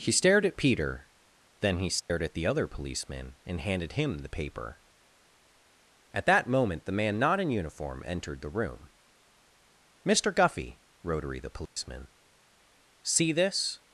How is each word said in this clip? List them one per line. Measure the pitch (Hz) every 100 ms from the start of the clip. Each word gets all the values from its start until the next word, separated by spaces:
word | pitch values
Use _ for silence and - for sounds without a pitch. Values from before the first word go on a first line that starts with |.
He | -
stared | - 185 208 -
at | -
Peter, | 139 92 71 64 - _ _ _ _ _
then | 101 90
he | 92
stared | - - 85
at | 78
the | 85 82
other | 135
policeman | 82 - 71 64 - 67 64 -
and | - 87
handed | 87 92 82
him | 135 147 78
the | 67
paper. | - 71 - 57 - _ _ _ _ _ _ _ _ _ _ _ _ _
At | 101
that | - 190 120
moment | 131 113 78 -
the |
man | 98 107 104
not | 143 190
in | 175
uniform | 113 80 - 71 65 64
entered | 87 - 69
the | 78 90
room. | 95 60 - _ _ _ _ _ _ _ _ _ _ _ 180
"Mister | 214 214
Guffey!" | 185 175 - 64 - _ _
rotary | 85 80 69 65
the | 62
policeman. | - - - - 65 67 _ _ _ _ _ _ _ _ _
"See | - - 165
this!" | 156 190 - - - _